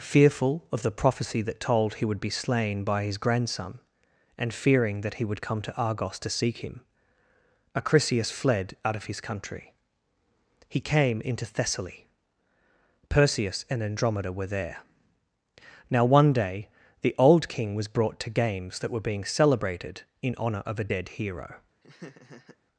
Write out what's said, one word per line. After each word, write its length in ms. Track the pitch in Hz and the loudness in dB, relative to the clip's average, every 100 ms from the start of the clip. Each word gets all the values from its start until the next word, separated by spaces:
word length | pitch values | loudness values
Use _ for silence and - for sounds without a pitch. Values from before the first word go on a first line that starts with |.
Fearful 640 | - 147 143 - 131 160 _ | 4 6 6 6 -2 -2 _
of 100 | 120 | -2
the 100 | 113 | -2
prophecy 520 | - 139 - - 117 | 2 0 0 -4 -2
that 160 | 107 - | -4 -4
told 360 | - 113 107 | 2 2 2
he 100 | - | 0
would 140 | 110 101 | -2 -2
be 120 | 104 | -4
slain 520 | - - 120 107 101 | -4 -2 0 0 -2
by 200 | 98 101 | -2 -2
his 160 | 104 101 | -2 -2
grandson 600 | 123 120 120 - 92 117 _ _ _ _ _ | 0 0 -2 -6 -10 -14 _ _ _ _ _
and 160 | - 117 | -6 -6
fearing 500 | - 139 131 113 101 | 0 4 4 4 -2
that 120 | 104 | -6
he 100 | - | -4
would 180 | 110 104 | -4 -4
come 180 | - 110 | -4 -4
to 140 | - | -4
Argos 420 | - 113 110 95 - | -4 -4 -2 -4 -6
to 100 | - | -6
seek 280 | - 117 113 | -2 -2 -4
him, 240 | - - _ _ _ _ _ _ _ _ _ | -12 -12 _ _ _ _ _ _ _ _ _
Acrisius 560 | 120 - 156 - 120 107 | -6 4 4 4 -2 -2
fled 440 | - 139 107 95 - | -2 0 0 -2 -4
out 120 | 110 | -4
of 100 | 107 | -4
his 160 | - 101 | -8 -10
country. 540 | - 104 - 90 - _ _ _ _ _ _ _ _ _ _ | -6 -8 -8 -14 -16 _ _ _ _ _ _ _ _ _ _
He 120 | 143 | -6
came 420 | - 151 135 110 | 2 2 4 0
into 240 | - 117 | -4 -4
Thessaly. 640 | 117 - 120 - 90 - _ _ _ _ _ _ _ _ _ _ _ | -4 -4 -2 -4 -8 -14 _ _ _ _ _ _ _ _ _ _ _
Perseus 540 | 147 143 - 98 - - | 4 4 2 -4 -6 -6
and 140 | 123 | -4
Andromeda 500 | 107 104 117 104 92 | -2 0 0 0 -4
were 140 | 95 95 | -6 -4
there. 340 | 101 85 - - _ _ _ _ _ _ - - - _ | -4 -4 -10 -18 _ _ _ _ _ _ -20 -20 -20 _
Now, 120 | 127 | 2
one 300 | 120 139 147 | 6 8 8
day 360 | 123 95 95 107 _ _ _ | 4 0 -4 -12 _ _ _
the 120 | 131 - | -2 6
old 280 | 135 170 - | 8 8 4
king 280 | - 104 104 | -6 -4 -4
was 120 | 104 | -2
brought 300 | 120 110 - | 0 0 -2
to 100 | - | -4
games 500 | 110 117 95 92 - | -2 -2 -2 -8 -8
that 120 | 120 | -6
were 100 | 117 | -4
being 240 | 110 101 95 | -4 -4 -6
celebrated 800 | - 151 120 101 87 71 - - _ | 2 4 4 -2 -6 -10 -14 -20 _
in 140 | 131 - | -6 -4
honor 240 | 117 101 | -4 -4
of 180 | - 107 | -6 -6
a 80 | |
dead 220 | 101 98 92 | -2 -4 -4
hero. 520 | - 104 85 - - _ _ - - 147 - 127 131 - - _ | -6 -6 -6 -12 -18 _ _ -20 -18 -18 -18 -20 -20 -20 -20 _